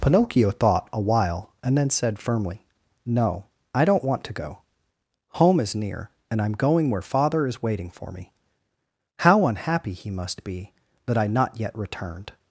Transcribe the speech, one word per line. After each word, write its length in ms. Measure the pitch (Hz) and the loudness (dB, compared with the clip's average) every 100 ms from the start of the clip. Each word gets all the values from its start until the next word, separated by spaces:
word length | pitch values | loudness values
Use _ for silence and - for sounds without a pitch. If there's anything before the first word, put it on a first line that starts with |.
Pinocchio 480 | 139 185 233 131 104 | 6 4 4 4 2
thought 400 | - 113 90 - | 4 4 4 -2
a 80 | 110 | -4
while 520 | 104 113 92 87 - _ | 2 2 2 -4 -10 _
and 140 | 131 139 | 0 0
then 140 | 139 | 0
said 260 | - 117 107 | 0 -2 -2
firmly: 460 | - 117 95 101 _ _ _ _ | -2 -2 -2 -8 _ _ _ _
"No, 400 | 120 120 110 85 - _ _ | -2 0 0 -2 -12 _ _
I 120 | 123 | 0
don't 180 | 165 202 | 2 2
want 200 | 131 127 | 0 -4
to 100 | - | -6
go. 300 | 98 76 - _ _ _ _ _ _ _ | -10 -10 -14 _ _ _ _ _ _ _
Home 260 | - 175 185 | 2 4 4
is 160 | 104 | 0
near, 340 | 107 104 87 - _ _ | -4 -6 -8 -14 _ _
and 100 | 113 | -2
I'm 120 | 107 | -2
going 360 | 104 135 165 151 | 0 2 2 0
where 140 | 98 | -2
Father 420 | - 135 147 160 | -2 0 0 0
is 160 | 135 113 | -2 -4
waiting 300 | 113 104 87 | -4 -4 -8
for 200 | - 98 | -12 -14
me. 200 | 92 92 _ _ _ _ _ _ _ _ - | -14 -16 _ _ _ _ _ _ _ _ 2
How 260 | 170 208 | 4 6
unhappy 480 | 156 101 - 165 110 | 2 -2 -2 -4 -4
he 160 | 90 107 | -8 -8
must 340 | 95 90 - | -8 -8 -10
be 300 | - 90 98 _ _ _ | -8 -10 -12 _ _ _
that 140 | - 113 | -2 0
I 80 | 104 | 0
not 320 | 113 127 113 | 0 -2 -4
yet 180 | 107 110 | -8 -6
returned! 560 | 101 - 92 82 101 _ _ | -10 -8 -10 -10 -16 _ _